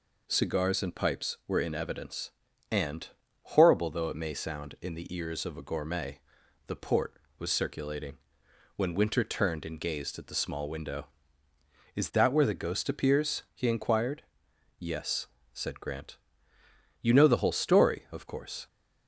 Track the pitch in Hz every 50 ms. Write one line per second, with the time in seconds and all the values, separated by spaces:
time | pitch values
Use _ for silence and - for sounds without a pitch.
0 | _ _ _ _ _ _ - - - 87 92 92 92 92 95 - 101 90 - -
1 | 98 82 71 - - - - _ _ - 95 85 73 85 80 85 85 80 80 -
2 | 76 - - - - - _ _ _ _ _ _ _ _ 113 101 85 73 76 82
3 | - - - _ _ _ _ _ _ - - - 160 175 131 82 85 80 73 85
4 | 82 80 67 76 80 78 76 - - 82 76 73 73 73 - _ - 92 82 82
5 | 85 - 90 87 85 80 82 78 - 87 76 71 71 - 82 78 76 80 87 87
6 | 71 69 69 - _ _ _ _ _ _ _ _ _ - - - - - 127 98
7 | - - _ _ _ _ _ _ 85 87 - - 85 76 - 78 73 73 76 73
8 | 73 71 71 - _ _ _ _ _ _ _ _ _ _ _ - 98 90 82 95
9 | 107 107 - 127 110 - - - 107 90 82 78 - 82 80 78 - 85 78 73
10 | 71 - - - 73 - 78 - - - 76 73 73 73 76 80 78 73 71 71
11 | 69 _ _ _ _ _ _ _ _ _ _ _ _ _ _ _ _ _ _ 107
12 | 101 - - 110 113 127 131 156 147 110 95 82 - 85 92 - - - 135 -
13 | - 135 139 147 151 - - - - _ _ - - 120 117 110 - - 113 110
14 | 117 127 147 - _ _ _ _ _ _ _ _ _ _ _ _ 87 82 80 76
15 | - - - - - _ _ _ _ _ _ - - 78 71 - - 71 69 67
16 | 71 - - _ _ _ _ _ _ _ _ _ _ - _ _ _ _ _ _
17 | - 117 120 135 151 147 123 98 104 90 - - - - 175 196 143 - - -
18 | - _ - 82 - - - - - - - - - _ _ _ _ _ _ _
19 | _